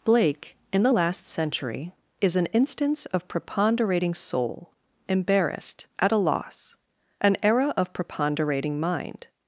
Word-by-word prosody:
Blake, 195 -11 +2 0.2
in 195 - +4
the 255 +4 +5
last 180 -3 +1
century, 150 0 -4 0.3
is 185 -2 +2
an 175 -2 +3
instance 285 +5 +1
of 180 -1 -3
preponderating 195 -1 +1
soul, 125 0 -4 0.4
embarrassed, 190 0 0
at 195 - +4
a 220 - +3
loss, 205 - -2 0.5
an 200 -1 +5
era 250 +7 +4
of 185 0 -1
preponderating 150 -3 -1
mind. 175 +2 -4
185 Hz, 125 wpm, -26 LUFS, 160-210 Hz, 0.5 s, the